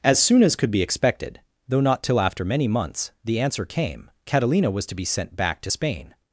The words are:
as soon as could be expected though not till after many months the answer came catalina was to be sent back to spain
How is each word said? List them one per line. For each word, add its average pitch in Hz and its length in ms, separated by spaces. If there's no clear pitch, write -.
as 135 140
soon 247 240
as 190 140
could 120 160
be 101 100
expected - 600
though 131 120
not 135 220
till 123 180
after 95 240
many 123 240
months 107 440
the 113 160
answer 123 260
came 90 440
catalina 139 460
was 98 160
to - 80
be 90 100
sent - 300
back 87 260
to - 80
spain 95 480